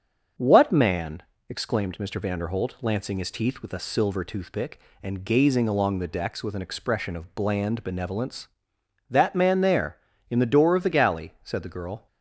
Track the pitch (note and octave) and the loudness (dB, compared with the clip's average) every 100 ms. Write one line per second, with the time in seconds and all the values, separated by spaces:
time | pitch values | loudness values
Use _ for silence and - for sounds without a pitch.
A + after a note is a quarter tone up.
0 | _ _ _ - B2 D#3 - D#3+ A2+ F2 | _ _ _ -4 8 8 8 4 4 2
1 | D#2+ E2 - _ _ - - A2 G2 - | -4 -10 -14 _ _ -10 -2 0 -2 -4
2 | G2+ G#2 F#2+ F2+ E2 F#2+ A#2 - A2+ G#2 | -6 -4 -4 -4 -4 -2 -4 -4 -2 -2
3 | - F#2+ F2+ - A#2 - G#2 F#2 - - | -4 -6 -6 -4 -4 -4 -10 -10 -6 0
4 | G#2 F#2+ F2 G#2 - G#2 C#3 - _ _ | 0 -2 -6 -8 -8 -6 -8 -10 _ _
5 | G2 F#2+ F#2+ A#2 C#3+ B2+ A2+ G2+ G2 F#2+ | -8 -8 0 2 4 2 2 2 0 0
6 | F2 F2 F#2 - G#2+ G2 F2+ - - A2 | -4 -4 -6 -6 -6 -6 -8 -8 -2 -2
7 | - E2+ E2+ - G#2 G2+ G#2 A2 F#2+ F2+ | -2 -8 -8 -4 -2 0 -2 -4 -4 -6
8 | F2 G2 C3 - - _ _ _ _ _ | -4 -6 -6 -10 -18 _ _ _ _ _
9 | _ B2+ - F#3 F#3 F#3 F#3+ D#3+ D#2 - | _ 2 2 2 2 4 2 2 -2 -10
10 | _ _ _ A#2+ B2 C#3+ D#3+ F3+ F#3 D#3 | _ _ _ 0 4 6 6 4 2 2
11 | A2+ E2 D#2+ _ - G#2 F2+ F#2 F2 G2+ | 2 0 -8 _ -8 -6 -6 -10 -10 -10
12 | _ _ | _ _